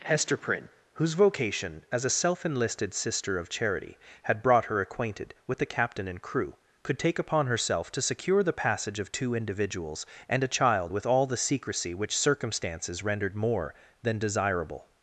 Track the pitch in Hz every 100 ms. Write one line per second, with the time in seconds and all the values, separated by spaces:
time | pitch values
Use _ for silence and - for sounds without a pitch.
0 | - 156 - 143 - 90 - _ _ -
1 | 160 160 202 - 110 - 92 80 - 120
2 | 131 - 175 180 170 131 117 - 101 -
3 | 113 - - 92 85 - 110 87 50 -
4 | - - - 110 127 123 - 104 95 -
5 | 117 101 - - - 131 143 - 117 -
6 | 95 87 - 135 76 - _ _ - 135
7 | 165 170 165 156 131 117 - 90 - -
8 | - 127 - 196 180 - 123 104 - 104
9 | 95 - 127 117 107 98 104 98 78 78
10 | - - - 127 131 - 131 104 85 101
11 | 120 127 135 123 - 135 - - 90 90
12 | 104 - 147 139 117 - 92 82 - 90
13 | 101 104 98 104 110 107 76 - - _
14 | 117 110 107 101 101 90 76 69 - _